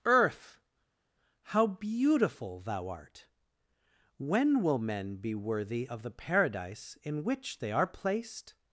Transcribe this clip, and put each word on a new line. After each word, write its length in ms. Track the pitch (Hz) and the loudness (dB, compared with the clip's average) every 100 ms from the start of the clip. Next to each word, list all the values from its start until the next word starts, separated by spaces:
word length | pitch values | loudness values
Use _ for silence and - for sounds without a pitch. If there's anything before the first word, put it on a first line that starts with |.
Earth! 540 | - 254 190 - - - _ _ _ _ _ _ _ _ | 6 6 6 0 -20 -20 _ _ _ _ _ _ _ _
how 240 | - 208 220 | -2 2 2
beautiful 920 | 190 214 226 277 302 190 - 104 90 | 0 -6 0 4 4 2 0 -10 -8
thou 280 | 101 98 92 | -4 -4 -4
art! 400 | 85 71 - - _ _ _ _ _ _ _ _ _ | -8 -12 -20 -20 _ _ _ _ _ _ _ _ _
When 460 | 139 208 294 277 | -2 2 4 4
will 160 | 170 131 | 4 2
men 380 | 110 104 98 95 | 0 -4 -6 -6
be 180 | 113 | -4
worthy 520 | 107 104 110 101 120 | -4 -2 -2 -2 -4
of 180 | 123 117 | -6 -8
the 80 | 113 | -10
paradise 840 | - - 185 160 101 90 107 - - | -12 0 2 2 -2 -8 -12 -16 -12
in 220 | 147 151 | -6 -4
which 340 | 170 262 - - | -2 -4 -6 -6
they 140 | 107 | -2
are 160 | 113 180 | 0 0
placed? 640 | - 190 214 233 - - _ _ | -2 -2 -2 -6 -16 -18 _ _